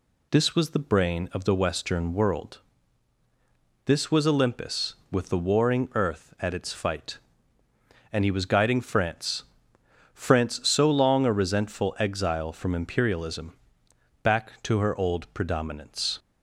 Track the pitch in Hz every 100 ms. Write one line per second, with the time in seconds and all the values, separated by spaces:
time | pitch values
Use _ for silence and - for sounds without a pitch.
0 | _ _ _ 147 - 170 156 - 143 101
1 | 87 85 92 98 92 95 90 - - 87
2 | 85 90 107 80 - - _ _ _ _
3 | _ _ _ _ _ _ _ _ - 147
4 | - 156 151 143 127 117 - - - -
5 | _ 95 - 92 87 107 120 123 123 110
6 | 92 80 - - 92 87 - - 87 78
7 | - - _ _ _ _ _ _ _ -
8 | _ 110 101 95 95 104 110 127 - 110
9 | 85 - - - - _ _ _ _ _
10 | _ _ - 127 120 - - - 151 143
11 | 131 135 131 101 92 101 104 - 98 -
12 | 104 98 92 80 80 - 92 87 87 -
13 | 120 85 82 80 80 - _ _ _ _
14 | _ _ 113 110 - - - 107 104 -
15 | 92 87 - - 87 82 78 73 71 -
16 | - - _ _